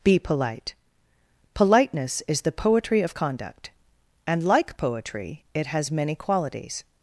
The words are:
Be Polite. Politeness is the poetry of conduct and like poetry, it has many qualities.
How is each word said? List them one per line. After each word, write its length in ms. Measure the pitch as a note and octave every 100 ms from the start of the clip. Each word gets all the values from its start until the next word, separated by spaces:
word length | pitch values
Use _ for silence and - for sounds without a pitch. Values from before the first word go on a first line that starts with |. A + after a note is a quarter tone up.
Be 140 | G3 F#3
Polite. 560 | - D3 B2 A2+ - - _ _ _ _ _ _ _
Politeness 680 | - G3 A3 C4+ D3+ B2+ - -
is 140 | D3+
the 100 | E3
poetry 520 | - G#3+ A3+ - A3
of 120 | E3
conduct 580 | - D3+ C3 G#2+ - - _ _ _ _ _ -
and 160 | E3
like 320 | E3+ B3+ E4+ -
poetry, 680 | C#3 A#2 - G#2+ F#2 D#3 _
it 140 | D#3 D#3
has 240 | D#3 C#3
many 240 | D#3 D3
qualities. 720 | D#3 - F#3+ D3 A2 - - _ _